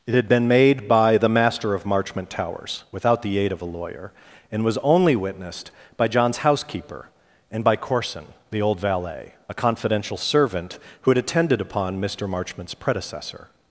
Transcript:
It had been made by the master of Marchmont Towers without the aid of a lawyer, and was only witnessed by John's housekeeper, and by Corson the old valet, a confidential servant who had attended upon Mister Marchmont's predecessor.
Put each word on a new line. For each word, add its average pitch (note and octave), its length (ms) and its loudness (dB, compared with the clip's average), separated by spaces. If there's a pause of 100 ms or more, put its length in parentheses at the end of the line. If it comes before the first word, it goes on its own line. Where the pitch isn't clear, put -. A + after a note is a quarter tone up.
It A#2 80 -2
had B2 120 4
been A#2+ 200 4
made C3 400 6
by A2+ 300 6
the A2 120 4
master A2+ 460 2
of F#2 100 -8
Marchmont G2 460 -2
Towers - 600 -8
without A#2 300 0
the G2 160 -2
aid G2 140 0
of F2 100 -6
a F2 100 -8
lawyer, E2+ 400 -10 (400)
and A2 140 -2
was A2+ 140 0
only E3 360 4
witnessed F#2 540 -8 (260)
by A#2 120 0
John's A#2+ 300 2
housekeeper, - 720 -2 (420)
and A2+ 120 -4
by A2 120 6
Corson G#2+ 500 -4 (240)
the G#2+ 140 -2
old G#2 160 0
valet, F2+ 540 -4 (140)
a - 80 -10
confidential G#2+ 640 -2
servant G2 600 -2 (240)
who C3 80 4
had B2+ 80 4
attended C#3 440 0
upon F#2+ 380 -4
Mister G2+ 280 -4
Marchmont's F2+ 480 -8
predecessor. - 760 -6 (220)